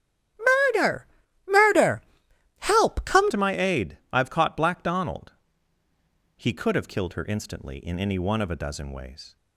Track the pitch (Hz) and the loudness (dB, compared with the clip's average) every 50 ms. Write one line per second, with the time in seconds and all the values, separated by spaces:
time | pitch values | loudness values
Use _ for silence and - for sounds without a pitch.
0 | _ _ _ _ _ _ _ - 427 508 523 539 571 539 453 403 285 196 - - | _ _ _ _ _ _ _ -2 2 2 4 4 2 2 2 2 0 0 -2 -4
1 | - _ _ _ _ _ _ _ _ 370 392 392 427 415 381 330 233 160 107 - | -12 _ _ _ _ _ _ _ _ 2 4 4 6 6 6 4 4 4 2 -2
2 | _ _ _ _ _ _ _ _ _ _ _ _ - - 403 440 269 208 - - | _ _ _ _ _ _ _ _ _ _ _ _ 0 2 4 4 4 4 0 -4
3 | - - - 381 392 415 - 202 196 196 - - 180 190 180 131 95 71 - _ | -6 4 4 4 4 4 0 0 0 0 0 0 0 0 0 0 -2 -4 -8 _
4 | _ _ - 127 131 - - 165 160 147 - - 151 170 180 _ _ 170 170 185 | _ _ 0 0 0 0 0 0 0 0 0 0 -2 -2 -2 _ _ -4 -4 -4
5 | 180 117 78 - - - _ _ _ _ _ _ _ _ _ _ _ _ _ _ | -4 -6 -8 -10 -12 -18 _ _ _ _ _ _ _ _ _ _ _ _ _ _
6 | _ _ _ _ _ _ _ _ - - - - - 233 196 143 - - - 110 | _ _ _ _ _ _ _ _ -4 -4 -4 -2 -4 -2 -2 -2 -4 -4 -6 -6
7 | 92 85 - - 78 - 104 104 - - - - - 71 67 69 - 85 87 87 | -6 -4 -6 -8 -6 -6 -6 -6 -6 -10 -12 -12 -12 -12 -12 -12 -8 -8 -6 -4
8 | 98 101 98 92 87 95 107 110 104 85 85 71 73 71 71 - 73 69 69 67 | -2 -2 -2 -2 -2 -2 -2 -2 -2 -4 -4 -6 -6 -8 -8 -8 -10 -10 -10 -12
9 | 64 64 67 - - - _ _ _ _ _ | -14 -16 -18 -20 -20 -20 _ _ _ _ _